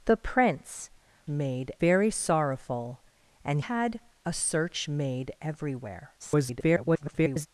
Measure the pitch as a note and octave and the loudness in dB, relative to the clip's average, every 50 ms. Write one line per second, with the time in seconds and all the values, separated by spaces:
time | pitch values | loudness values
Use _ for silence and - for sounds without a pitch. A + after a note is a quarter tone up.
0 | _ - A3+ - - - - B3+ B3+ A3 C#3+ - - - - - - - - - | _ 4 2 2 2 -2 2 4 4 4 2 -2 -8 -14 -14 -14 -16 -16 -20 -20
1 | _ _ _ _ _ - D3 D3 C#3+ C3+ B2+ B2+ C3 C3 - _ E3+ E3+ F3+ F#3+ | _ _ _ _ _ -4 -2 -2 -2 -2 -2 -4 -6 -8 -2 _ 4 6 6 6
2 | G#3 A3 - - - - E3+ D#3 D3+ C#3 C3+ - - - B2+ A#2+ A#2+ A#2+ B2 - | 4 2 0 -2 0 2 2 4 4 0 -2 -4 -4 -6 -6 -6 -6 -8 -12 -14
3 | _ _ _ _ _ _ _ _ - C#3+ D3 D3+ C#3+ - A#3+ A#3 A#3 A#3+ A3+ A3+ | _ _ _ _ _ _ _ _ -4 -2 0 0 0 -2 -2 0 0 -2 -2 -6
4 | _ - _ _ _ F3 E3+ - - - - D#3 D#3+ F3 - - - D3+ D3 D3 | _ -18 _ _ _ -6 -4 -4 -4 0 0 0 -2 -2 -4 -8 -6 -4 -2 -2
5 | C#3+ C3+ B2+ B2+ C3 - - _ - D#3+ D3+ - D#3 D3 C3+ A#2+ A2+ G#2+ F#2 F2 | -2 -2 -4 -4 -6 -8 -10 _ -8 -8 -8 -6 -6 -6 -6 -6 -8 -12 -12 -14
6 | - - _ _ - - - D3 C#3 B2+ A#2+ - - D#3+ E3 E3+ - E3+ E3 - | -16 -20 _ _ -4 2 2 2 2 0 -6 0 2 4 4 4 4 2 0 0
7 | C#3+ - - - D#3+ D#3 C3 D3+ D3+ _ | 0 -6 0 2 2 2 2 -2 -6 _